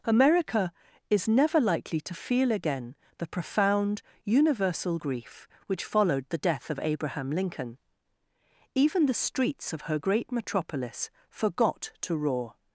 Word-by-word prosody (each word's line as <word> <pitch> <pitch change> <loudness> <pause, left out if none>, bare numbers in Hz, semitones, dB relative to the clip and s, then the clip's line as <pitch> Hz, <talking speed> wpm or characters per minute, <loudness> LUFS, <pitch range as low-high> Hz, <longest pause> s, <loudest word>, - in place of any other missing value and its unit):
America 230 - +4 0.4
is 205 -1 +3
never 290 +8 +5
likely 170 - 0
to 180 - -8
feel 250 +7 +1
again 140 - -2 0.2
the 170 - -4
profound, 205 +4 +1 0.2
universal 200 - +2
grief 135 -7 -6 0.2
which 190 -3 -2
followed 175 -11 +2
the 165 - -1
death 155 -2 -1
of 145 - -3
Abraham 150 -3 -3
Lincoln. 150 -8 -3 1.0
Even 300 +3 +5
the 260 - +2
streets 260 - -1
of 155 - -6
her 155 0 -2
great 210 - 0
Metropolis 160 - -3 0.2
"forgot - - 0
to 165 - -1
roar." 125 -6 -2
180 Hz, 130 wpm, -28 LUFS, 150-225 Hz, 1.0 s, never